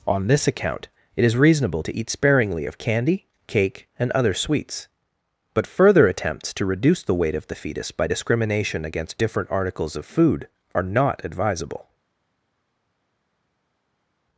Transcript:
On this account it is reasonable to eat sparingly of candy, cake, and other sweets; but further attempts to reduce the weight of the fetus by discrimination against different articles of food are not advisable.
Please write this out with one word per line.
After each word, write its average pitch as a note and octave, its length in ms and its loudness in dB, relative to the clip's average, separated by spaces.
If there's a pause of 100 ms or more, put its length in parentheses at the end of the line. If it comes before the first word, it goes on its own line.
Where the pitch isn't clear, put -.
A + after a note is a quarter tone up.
On G2 200 0
this C#3 200 2
account - 400 -4 (280)
it - 80 2
is A2+ 140 4
reasonable C3 460 4
to - 140 -6
eat A2 140 -8
sparingly G#2+ 560 0
of D2+ 120 -8
candy, B2 480 -2 (220)
cake, - 400 -2 (100)
and B2 140 -2
other A#2 220 2
sweets; - 540 -4 (680)
but A2 140 0
further F#3 400 6
attempts - 460 -4
to G#2 120 -4
reduce G#2 380 0
the G2 100 -2
weight D#2+ 220 0
of D#2 120 -6
the - 80 -8
fetus D2 360 -8
by E2 160 -2
discrimination G#2+ 800 -2
against D#2+ 320 -8
different G#2+ 340 -2
articles F#2 460 -4
of D2 80 -8
food C3 440 0 (260)
are F#2+ 80 2
not A2+ 420 -2
advisable. F2+ 640 -6 (2500)